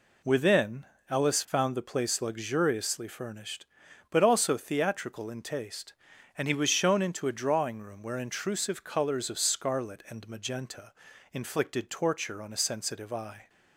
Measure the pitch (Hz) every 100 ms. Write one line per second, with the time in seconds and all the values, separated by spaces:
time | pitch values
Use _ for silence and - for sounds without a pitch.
0 | _ _ 131 131 165 190 107 127 - _
1 | _ 135 143 143 - 139 135 127 123 139
2 | 120 - 117 113 107 143 170 110 - -
3 | 113 - 120 107 107 - - _ - -
4 | _ 160 208 233 - 135 - 143 175 202
5 | 120 - 110 117 - 147 104 - - _
6 | _ - - - 143 143 143 - 180 202
7 | 185 175 139 117 131 160 139 110 104 101
8 | 110 123 123 - 190 202 - 175 - 160
9 | 147 135 117 110 - - 135 131 113 98
10 | - 113 107 113 107 127 131 - 101 _
11 | - - - 135 120 156 139 127 - -
12 | 165 156 - 101 107 107 - 113 - 107
13 | 107 117 107 101 - _ _